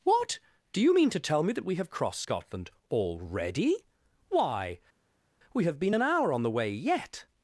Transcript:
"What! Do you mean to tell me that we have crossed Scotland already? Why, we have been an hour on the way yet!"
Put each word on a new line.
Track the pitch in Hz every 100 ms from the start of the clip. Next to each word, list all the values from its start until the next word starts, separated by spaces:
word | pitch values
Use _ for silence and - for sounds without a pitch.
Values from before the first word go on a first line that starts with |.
"What! | - 466 466 - _ _ _
Do | 185
you | 277
mean | 370 302
to | 170
tell | - 151
me | 175
that | 233 185
we | 180
have | 185
crossed | - 113 -
Scotland | - 98 - 95 87 _ _
already? | 120 92 85 85 92 87 147 254 403 _ _ _ _ _
Why, | 359 180 110 92 87 _ _ _ _ _ _ _
we | 254
have | 170 147
been | 190
an | 220
hour | 269 339 233
on | 120
the | 120
way | 113 110
yet!" | 104 214 349 - - - _